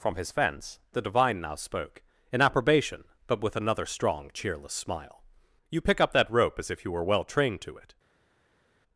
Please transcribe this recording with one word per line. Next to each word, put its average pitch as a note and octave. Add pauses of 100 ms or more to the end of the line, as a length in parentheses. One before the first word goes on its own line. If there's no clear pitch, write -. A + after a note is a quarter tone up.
From G2
his F2+
fence F2+ (140)
the B2
divine A2
now D#2
spoke, - (300)
in B2+
approbation, C#3 (240)
but A2
with G#2+
another G#2
strong, D#2
cheerless D2
smile. - (440)
"You D#3+
pick G3+
up D#3+
that A#2
rope A2
as E2
if -
you F#2
were E2+
well F#2+
trained B2+
to -
it." - (1040)